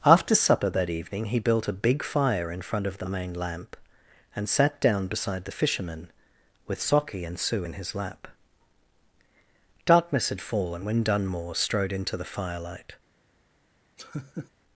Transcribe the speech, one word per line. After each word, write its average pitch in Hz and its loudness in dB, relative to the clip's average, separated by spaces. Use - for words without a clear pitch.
After 165 8
supper - 2
that 90 0
evening 87 -4
he 107 -2
built 113 0
a 98 -4
big 131 2
fire 101 0
in 92 -6
front 101 -2
of 92 -4
the 92 -6
main 92 -4
lamp, 87 -6
and 104 -4
sat - 2
down 101 2
beside 95 -4
the - -10
fishermen 85 -4
with 95 -4
Socky 101 0
and 85 -6
Sue 98 -2
in 85 -6
his 92 -10
lap. 95 -6
Darkness 170 4
had 95 -4
fallen 90 -2
when 110 2
Dunmore 92 0
strode 98 0
into 95 -4
the 87 -6
firelight. 87 -8